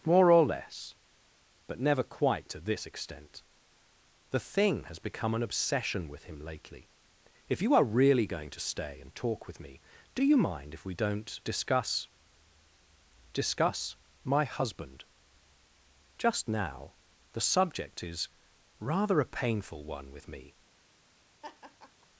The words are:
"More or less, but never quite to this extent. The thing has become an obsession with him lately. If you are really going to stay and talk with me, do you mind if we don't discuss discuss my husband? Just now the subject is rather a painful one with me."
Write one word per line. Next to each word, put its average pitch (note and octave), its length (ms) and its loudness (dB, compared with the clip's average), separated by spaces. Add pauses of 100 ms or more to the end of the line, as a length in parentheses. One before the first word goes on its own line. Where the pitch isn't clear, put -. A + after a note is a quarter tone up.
"More F3 280 8
or E3+ 140 10
less, - 500 -6 (720)
but D#2 120 -6
never C#3 240 2
quite A#2 460 0
to - 100 -10
this F#2+ 260 -2
extent. - 580 -12 (880)
The B2+ 80 2
thing E3+ 460 0
has - 120 -10
become - 380 -2
an A#2 80 0
obsession A2 640 -2
with C#2+ 160 -12
him D#2 160 -12
lately. D#2 500 -12 (600)
If B2 120 0
you A#3+ 140 4
are G3+ 80 8
really B2 420 6
going D#2 260 -6
to - 80 -14
stay D2 400 -6
and C#2 140 -16
talk - 320 -4
with - 140 -12
me, C2+ 220 -16 (340)
do B3+ 80 2
you C#4+ 140 8
mind D#2 360 0
if - 120 -14
we F#2+ 100 -4
don't G#2 480 -2
discuss - 640 -2 (1300)
discuss - 600 0 (280)
my C#3 200 2
husband? E2 600 -6 (1160)
Just - 300 0
now D#2+ 460 -4 (400)
the A2+ 80 -4
subject - 640 -2
is E2+ 260 -8 (500)
rather F3 400 2
a - 160 -2
painful G2+ 500 -2
one C#2+ 260 -8
with C#2+ 160 -14
me." C#2 280 -14 (1600)